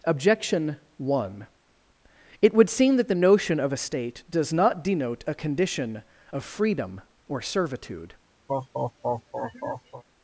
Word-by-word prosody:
Objection 165 -1 +2 0.2
one: 125 -8 -3 1.0
It 215 +1 +6
would 225 0 +8
seem 260 0 +5
that 240 - +2
the 200 - +2
notion 180 -3 +5
of 140 0 0
a 140 - -2
state 120 -2 -5
does 160 -2 -1
not 180 +1 +3
denote 150 -11 -2
a 155 - -2
condition 145 - -3 0.3
of 140 - -5
freedom 195 - -2 0.3
or - - -4
servitude. - - -5
160 Hz, 115 wpm, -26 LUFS, 135-205 Hz, 1.0 s, would